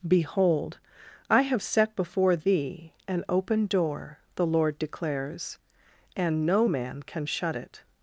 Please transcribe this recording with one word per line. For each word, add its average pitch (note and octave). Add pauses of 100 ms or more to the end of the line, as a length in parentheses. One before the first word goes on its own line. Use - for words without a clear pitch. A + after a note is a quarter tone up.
"Behold, D#3+ (500)
I A#3
have C4
set -
before F#3
thee D#3 (120)
an F3+
open G3+
door," D3 (160)
the F3
Lord D#3+
declares, D3 (560)
"and D#3+
no G3+
man C3+
can D3+
shut D#3+
it." - (220)